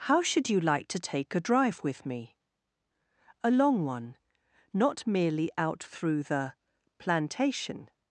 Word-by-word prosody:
How 300 +5 +5
should 325 -7 +2
you 200 -3 +4
like 150 -4 +1
to 190 - -3
take 145 -5 -4
a - - +3
drive 240 +2 +2
with 140 -1 -4
me? 120 -3 -8 1.1
A 235 - +4
long 255 - +5
one, 125 -2 -7 0.6
not 255 +9 +2
merely 165 -7 +1
out 160 0 -1
through 155 -3 -2
the 135 -1 -3 0.4
"Plantation." 175 - -1
170 Hz, 140 wpm, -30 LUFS, 145-245 Hz, 1.1 s, How